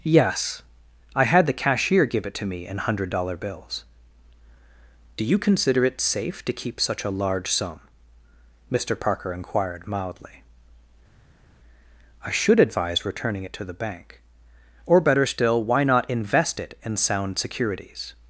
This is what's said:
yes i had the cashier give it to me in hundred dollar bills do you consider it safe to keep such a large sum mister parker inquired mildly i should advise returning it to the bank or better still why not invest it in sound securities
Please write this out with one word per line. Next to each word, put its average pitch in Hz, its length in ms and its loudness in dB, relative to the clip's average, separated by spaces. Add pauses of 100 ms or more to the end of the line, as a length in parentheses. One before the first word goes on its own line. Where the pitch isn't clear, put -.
yes 147 600 2 (520)
i 131 100 4
had 165 200 6
the 143 80 0
cashier 143 540 2
give 104 180 -2
it 101 100 -8
to 110 100 -6
me 90 200 -6
in 98 140 -8
hundred 98 320 -2
dollar 92 260 -2
bills - 480 -10 (1300)
do - 80 -4
you 131 140 2
consider 135 480 2
it 127 160 -2
safe - 440 -4
to 123 80 -2
keep - 260 -8
such - 260 -4
a 101 60 -2
large 95 400 -2
sum 87 300 -4 (920)
mister 120 240 -2
parker 95 360 -2
inquired 90 560 -4
mildly 98 560 -8 (1800)
i - 60 -8
should 214 300 4
advise 87 440 0
returning 98 400 -4
it 92 120 -10
to 104 100 -10
the 92 100 -10
bank 95 480 -12 (640)
or 175 140 6
better 139 260 4
still 117 400 2
why 123 200 4
not 131 280 2
invest 120 480 0
it - 240 -10
in 110 140 -4
sound 98 420 -2
securities - 760 -6 (160)